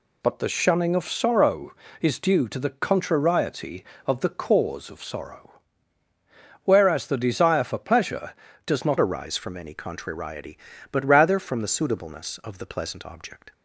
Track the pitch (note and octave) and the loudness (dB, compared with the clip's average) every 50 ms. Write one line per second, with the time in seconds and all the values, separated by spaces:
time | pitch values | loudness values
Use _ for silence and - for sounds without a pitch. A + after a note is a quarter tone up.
0 | _ _ _ _ - B2+ - _ B2 A2 - - - F#3 E3+ F3 F3 E3+ F3 F3+ | _ _ _ _ 0 0 0 _ -6 -4 -4 2 2 2 2 2 2 2 0 0
1 | E3+ - - - - A#3 A#3+ A3 D#3+ A2+ F#2 D2+ C#2+ C#2+ - _ - - - - | -2 -4 -4 0 0 2 6 6 4 4 4 -2 -10 -14 -16 _ -20 -20 -8 -2
2 | - D#3+ B2+ - - F#3+ G3 E3 B2+ G#2 - C3 C3 C#3 - _ - - F#3+ F#3+ | -2 -2 -2 0 0 2 2 2 2 -2 -4 -6 -6 -6 -6 _ 0 0 0 0
3 | F3+ - E3+ D3 C#3+ E3 F3 E3+ B2 E2 - - - D2 E2 F#2 - - - - | 2 0 0 2 2 2 2 2 0 -2 -6 -10 -10 -10 -10 -12 -14 -18 -20 -8
4 | _ - C3 B2+ - F3 - - - - A3+ F3 A#2 D#2 C#2 C#2+ - - - - | _ -4 -2 0 -2 -4 -4 -6 0 2 2 2 2 0 -4 -8 -12 -16 -16 -16
5 | - - - G2 C#2+ C#2 - - - - _ _ _ _ _ _ _ _ _ _ | -12 -10 -8 -8 -10 -10 -14 -18 -20 -20 _ _ _ _ _ _ _ _ _ _
6 | _ _ _ _ _ _ _ - - - - _ _ - F#3 G3+ G3+ F#3 E3 C#3 | _ _ _ _ _ _ _ -20 -20 -20 -20 _ _ 4 6 6 6 4 2 0
7 | - - C#3+ A#2+ B2 B2 A2+ - F3 E3 E3 D3 B2+ - - G#2+ _ - A#3 B3 | 0 -2 -2 2 2 0 4 4 4 4 4 2 2 -2 -4 -6 _ 2 2 2
8 | G3+ - - - - - - _ - - - _ _ - D#3 B2+ - D#3 C3+ - | 2 0 -6 -8 -10 -12 -14 _ -20 -20 -20 _ _ -4 -4 0 0 0 2 2
9 | C3+ F#2+ E2+ C#2 C#2+ D#2 - - - G#2 F2+ F2+ E2 D#2 D#2 - - F2+ E2+ E2 | 2 0 0 -6 -8 -8 -8 -8 -8 -8 -10 -10 -12 -12 -14 -12 -10 -10 -10 -8
10 | - E2+ D#2+ D#2+ E2 D#2 D#2 D2+ C#2+ D2 - _ - - - - - - - C3+ | -8 -8 -8 -6 -8 -8 -10 -10 -12 -14 -16 _ -20 -20 -20 -20 -18 -4 -4 -4
11 | C3+ C3+ C#3+ C#3+ D#3+ E3 F#3+ F#3+ - - C3 A#2 G#2+ G2+ - - E3 C#3 A2+ F#2 | 4 6 8 8 8 6 4 -2 -2 -4 -4 -4 -2 -2 -2 -2 0 -2 -2 -4
12 | - D#2+ D2+ D#2 D#2+ - - - - A2 G2+ F2+ - _ - - E2 - - - | -4 -12 -12 -12 -12 -12 -12 -12 -12 -14 -12 -12 -14 _ -6 -6 -6 -6 -8 -12
13 | - D#2+ D#2+ D#2+ - - - _ _ - _ _ | -12 -14 -14 -14 -16 -18 -20 _ _ -20 _ _